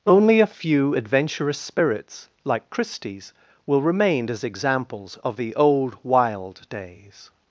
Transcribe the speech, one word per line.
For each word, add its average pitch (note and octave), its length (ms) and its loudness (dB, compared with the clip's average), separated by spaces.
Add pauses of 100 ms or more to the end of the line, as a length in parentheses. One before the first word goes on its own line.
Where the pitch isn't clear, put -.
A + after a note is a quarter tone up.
Only G#3+ 340 6
a G#3+ 80 4
few D3 480 0
adventurous C#3 640 -2
spirits - 680 -4 (180)
like A#2+ 240 -4
Christie's G#2 640 -10 (340)
Will C#3 140 2
remain E3 480 0
as A2+ 140 -6
examples A#2+ 800 -4
of B2 140 -4
the A#2 180 -6
old C#3 480 2
wild A2 680 -2
days. G2 600 -16 (200)